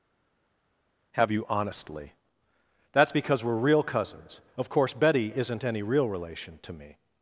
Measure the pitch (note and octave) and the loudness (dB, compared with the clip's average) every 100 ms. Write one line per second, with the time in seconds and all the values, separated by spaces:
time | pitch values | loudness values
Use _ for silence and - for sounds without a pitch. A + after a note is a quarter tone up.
0 | _ _ _ _ _ _ _ _ _ _ | _ _ _ _ _ _ _ _ _ _
1 | _ - A2 G#2+ G#2+ G#2 G#2 - - D2+ | _ 0 2 0 -2 -2 -2 -8 -12 -12
2 | D2 _ _ _ _ _ _ _ _ C3+ | -14 _ _ _ _ _ _ _ _ 4
3 | D3+ D3+ - C3+ A#2 A2+ C3+ D3+ D3 B2 | 4 2 0 0 0 0 4 4 2 -2
4 | G2 E2 - - _ - B2+ D3+ C3 B2 | -2 -8 -20 -20 _ -8 -2 0 0 4
5 | D3+ D3 G#2+ C3 B2 A2+ B2+ A2+ G2+ C#3 | 4 4 0 -2 -4 -2 -2 -2 0 0
6 | B2 F#2+ E2+ D#2+ - E2 - D#2+ D2 - | 0 -2 -6 -10 -14 -16 -14 -14 -16 -20
7 | _ _ | _ _